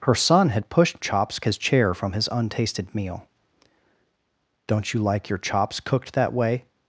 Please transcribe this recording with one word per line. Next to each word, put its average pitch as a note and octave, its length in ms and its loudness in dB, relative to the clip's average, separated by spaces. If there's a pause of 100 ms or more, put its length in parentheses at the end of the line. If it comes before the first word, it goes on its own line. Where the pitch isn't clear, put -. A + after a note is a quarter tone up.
Her A#2+ 120 4
son F3 340 4
had G#2 200 -2
pushed - 300 2
chops - 460 -2
his G#2+ 140 0
chair A2+ 360 2
from F#2+ 200 -6
his G#2 200 -4
untasted A2+ 640 -4
meal." F#2 340 -8 (1400)
Don't G#2+ 280 0
you A2+ 80 0
like G2+ 260 0
your G2 100 -2
chops - 420 -2
cooked - 340 -4
that B2 180 2
way?" A#2+ 320 -2 (240)